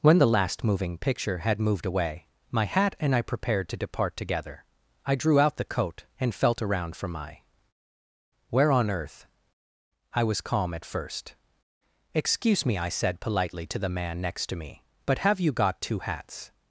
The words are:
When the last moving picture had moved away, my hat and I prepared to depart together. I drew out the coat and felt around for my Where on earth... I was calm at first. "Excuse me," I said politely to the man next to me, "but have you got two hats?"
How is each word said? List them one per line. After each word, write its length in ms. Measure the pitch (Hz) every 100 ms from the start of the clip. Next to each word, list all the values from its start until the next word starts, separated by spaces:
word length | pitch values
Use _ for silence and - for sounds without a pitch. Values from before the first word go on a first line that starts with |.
When 140 | 151 175
the 160 | 127
last 300 | 110 92 -
moving 340 | 113 95 90 85
picture 400 | - - - 90
had 220 | 110 101
moved 260 | 107 98
away, 400 | 95 90 82 78 _ _ _
my 160 | 117
hat 300 | 107 190 202 -
and 160 | 147
I 60 | 127
prepared 480 | - 120 - 104 90
to 140 | 92
depart 340 | 98 - 95 -
together. 480 | 90 85 73 73 _ _ _ _
I 80 | -
drew 260 | 135 156 143
out 180 | 147 -
the 140 | -
coat 340 | - 92 - - _
and 140 | 127
felt 260 | - 127 117
around 360 | 104 95 85
for 120 | 85 92
my 340 | 80 76 78 _ _ _ _ _ _ _ _ _ _ _
Where 220 | 120 151
on 180 | 131 107
earth... 380 | 92 76 - - _ _ _ _ _ _ _ _
I 80 | 120
was 180 | 113 107
calm 320 | - 113 90
at 120 | 85
first. 500 | - - 73 - - - _ _ _ _ _ _ _
"Excuse 500 | 160 - - 233 202
me," 140 | 131 95
I 100 | 87
said 300 | - 95 90
politely 480 | - 101 92 85 82
to 100 | 110
the 120 | 95
man 320 | 90 87 85
next 260 | 90 - -
to 80 |
me, 260 | 87 76 - _ _
"but 140 | - 135
have 200 | 196 202
you 120 | 170
got 280 | 120 101 -
two 180 | - 104
hats?" 520 | - 82 - - - _ _